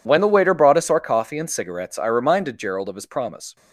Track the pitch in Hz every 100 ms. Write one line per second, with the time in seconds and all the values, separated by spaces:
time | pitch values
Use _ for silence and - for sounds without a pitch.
0 | 110 156 208 208 185 165 143 151 - 160
1 | - 113 113 151 160 - 90 87 90 -
2 | 113 120 131 185 165 113 101 95 98 95
3 | - 147 113 73 - _ _